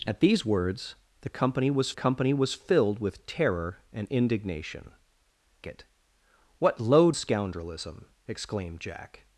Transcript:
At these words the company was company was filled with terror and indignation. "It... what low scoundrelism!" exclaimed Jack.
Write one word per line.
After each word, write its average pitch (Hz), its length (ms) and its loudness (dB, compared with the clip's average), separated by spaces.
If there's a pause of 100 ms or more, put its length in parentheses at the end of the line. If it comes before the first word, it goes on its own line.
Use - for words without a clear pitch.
At 104 120 -6
these 202 260 4
words 95 500 -2 (260)
the - 80 -10
company 131 400 0
was 135 220 0
company 131 400 0
was 135 220 0
filled 113 460 2
with 101 260 -6
terror 90 540 -2 (120)
and 107 160 -8
indignation. 104 840 -2 (720)
"It... - 200 -16 (720)
what - 220 2
low 151 300 6
scoundrelism!" 85 920 -4 (220)
exclaimed 87 520 -8
Jack. - 460 -14 (120)